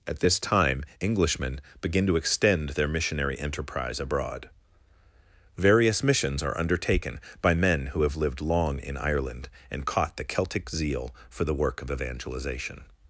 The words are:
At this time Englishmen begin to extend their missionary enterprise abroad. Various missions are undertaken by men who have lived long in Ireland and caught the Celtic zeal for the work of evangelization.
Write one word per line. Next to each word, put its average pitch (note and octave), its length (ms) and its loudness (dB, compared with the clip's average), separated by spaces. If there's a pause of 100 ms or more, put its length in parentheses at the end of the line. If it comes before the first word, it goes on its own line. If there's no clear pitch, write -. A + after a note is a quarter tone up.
At D2 120 -4
this - 200 4
time C#2 440 2 (160)
Englishmen D#2 600 0 (200)
begin F#2+ 260 2
to E2+ 100 4
extend D#2+ 540 2
their D2 180 0
missionary D2 520 -2
enterprise C#2 600 -6
abroad. C2+ 500 -4 (1080)
Various G#2+ 460 6
missions D2+ 400 2
are C#2 140 -2
undertaken E2+ 640 0 (220)
by F2+ 120 4
men E2 340 2
who D#2 140 -2
have D2 160 2
lived D2 240 -2
long D#2 380 2
in C#2 180 -8
Ireland C2 500 -2 (240)
and C#2 140 -6
caught - 320 -2
the D2 80 -8
Celtic - 440 -4
zeal C2+ 460 -4 (140)
for - 160 -4
the D2+ 80 0
work C#2 280 -2
of B1+ 80 -10
evangelization. B1+ 920 -6 (260)